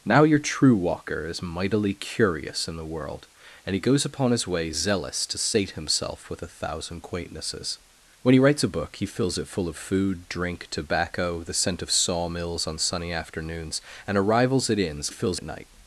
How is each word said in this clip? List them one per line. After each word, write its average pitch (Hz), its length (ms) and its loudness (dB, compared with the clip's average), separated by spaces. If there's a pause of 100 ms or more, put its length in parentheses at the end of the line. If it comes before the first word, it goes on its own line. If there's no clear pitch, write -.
Now 123 200 8
your 151 160 6
true 135 360 6
walker 82 520 -2
is 85 160 -8
mightily 95 500 0
"curious - 720 0
in 82 80 -8
the 80 120 -10
world," 78 400 -8 (360)
and 95 120 -2
he 95 40 0
goes 139 240 4
upon 139 280 0
his 117 160 0
way 82 240 -2
zealous 85 580 -2
to - 100 -6
sate - 340 0
himself - 580 -4
with 82 120 -8
a 82 60 -8
thousand 80 540 -8
quaintnesses. - 760 -8 (440)
When 127 80 6
he 131 80 10
writes 143 240 6
a 104 80 2
book 82 240 -4
he 101 100 -4
fills 92 320 -4
it 73 120 -6
full 95 180 -2
of 80 80 -6
food, 95 540 -2
drink, 87 400 -4
tobacco, 85 760 -2
the 90 100 -10
scent - 280 -2
of 87 100 -6
sawmills 85 720 -2
on 80 120 -6
sunny 85 340 -4
afternoons, 82 680 -6 (260)
and 101 100 2
arrivals 120 520 4
at 104 100 2
inns 76 320 -2
fills - 320 -4
at - 100 -8
night. - 240 -12 (180)